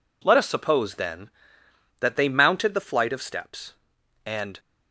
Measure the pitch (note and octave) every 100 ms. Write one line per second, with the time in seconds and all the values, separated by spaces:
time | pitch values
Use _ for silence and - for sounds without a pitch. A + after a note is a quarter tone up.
0 | _ _ F3+ A#3 - C3+ - D3 G#2 -
1 | F2 E2+ G2+ _ _ _ _ _ _ _
2 | B2 A#2+ C#3+ C3 D3 F#3 G#3+ G3 - B2+
3 | A#2 C3 - F2 - - - _ _ _
4 | _ _ - G#2+ G2+ F#2 _ _ _